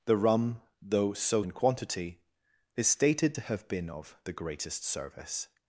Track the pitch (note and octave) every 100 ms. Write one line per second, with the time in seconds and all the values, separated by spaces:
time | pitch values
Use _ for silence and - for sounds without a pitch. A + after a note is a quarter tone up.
0 | - G#2+ A2 A2+ A#2 A#2 _ _ G2 G2+
1 | G2+ G2+ - A2 F2+ - B2 B2 - -
2 | F2 F2 _ _ _ _ _ - A2+ -
3 | D3 D#3 D#3 D3 - G#2+ - F#2 E2+ D2+
4 | D2+ - - E2+ D#2+ D2+ E2 - - -
5 | C#2 - - - - _